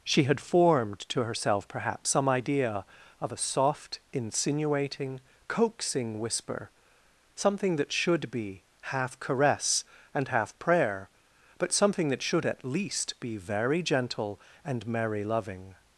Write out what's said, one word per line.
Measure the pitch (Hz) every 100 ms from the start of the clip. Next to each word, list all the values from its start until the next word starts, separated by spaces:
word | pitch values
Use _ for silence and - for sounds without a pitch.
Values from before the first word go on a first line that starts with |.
She | - -
had | 131 127
formed | - 175 175 147 110 101 -
to | 143
herself, | 117 113 127 101 -
perhaps, | - 110 - -
some | 151 139
idea | 127 120 143 123 101 - - - _
of | 143
a | 117
soft, | - - 139 147 - - _
insinuating, | 139 110 - - 147 151 143 139 - 135 131 _ _ -
coaxing | - 226 - - 143 117 107
whisper, | 113 - - - - _ _ _ _ _ _
something | - 202 202 196
that | 160 143
should | - - 170 139
be | 123 104 95 _ _
half | - 135 127 -
caress | - 131 143 107 - - - - -
and | 147 127
half | 127 104 -
prayer, | - 170 123 98 98 _ _ _ _ _
but | -
something | - 208 196 151
that | 127
should | - 170
at | 139 -
least | 131 131 208 - - -
be | 127 110
very | 87 104 120 165
gentle | 165 143 120 - 104 101 - -
and | 156 123 107
merry | 117 113 107
loving. | 104 113 104 92 95 95 _